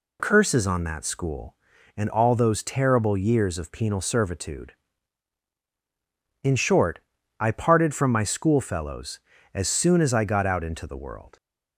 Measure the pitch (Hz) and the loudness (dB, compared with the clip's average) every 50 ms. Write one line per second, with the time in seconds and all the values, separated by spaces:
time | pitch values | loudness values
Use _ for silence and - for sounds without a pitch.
0 | _ _ _ _ - - 208 208 202 - - 127 92 98 90 87 85 82 80 73 | _ _ _ _ -2 2 4 4 4 4 0 0 0 0 -2 -2 -4 -6 -6 -8
1 | - - - - 90 82 73 64 55 - _ _ _ _ _ _ _ _ _ - | -8 -10 -8 -6 -8 -8 -8 -8 -12 -16 _ _ _ _ _ _ _ _ _ -6
2 | 104 104 - 107 117 120 123 113 120 113 107 - - - - 135 135 135 127 123 | -6 -2 0 2 2 4 4 4 2 2 2 0 -6 -6 -2 0 2 4 4 4
3 | 110 107 101 98 95 110 120 113 104 95 80 90 82 - - - 117 107 101 95 | 2 2 0 0 2 2 2 2 2 0 -2 -4 -10 -12 -6 -4 -2 -2 -2 -2
4 | - - - 120 110 87 87 - - - 73 64 62 - _ _ _ _ _ _ | -4 -2 0 0 0 0 -4 -8 -8 -10 -10 -10 -12 -16 _ _ _ _ _ _
5 | _ _ _ _ _ _ _ _ _ _ _ _ _ _ _ _ _ _ _ _ | _ _ _ _ _ _ _ _ _ _ _ _ _ _ _ _ _ _ _ _
6 | _ _ _ _ _ _ _ _ - 135 135 123 - - 202 165 104 85 - - | _ _ _ _ _ _ _ _ 0 0 0 0 2 2 4 4 4 2 -2 -8
7 | _ _ _ _ _ _ _ _ 110 113 110 - - - 165 165 165 156 139 - | _ _ _ _ _ _ _ _ -2 -2 -2 -2 2 4 4 4 4 0 0 0
8 | 147 131 120 110 104 - - - - 160 151 135 - - 98 82 76 73 67 60 | 0 2 2 2 0 -2 -4 -2 2 2 2 2 0 -2 -6 -6 -6 -6 -10 -10
9 | 64 - - - _ _ _ _ _ _ - 98 95 - - - - 170 180 175 | -12 -14 -16 -18 _ _ _ _ _ _ -6 -4 -2 -2 -2 0 2 4 4 4
10 | 160 131 120 113 110 95 107 101 95 95 92 90 82 80 82 - - 69 69 65 | 4 2 2 0 0 0 0 0 0 0 -2 -2 -2 -6 -6 -8 -8 -12 -12 -12
11 | 67 65 55 50 50 - - _ _ _ _ _ _ _ _ | -12 -12 -14 -14 -16 -20 -20 _ _ _ _ _ _ _ _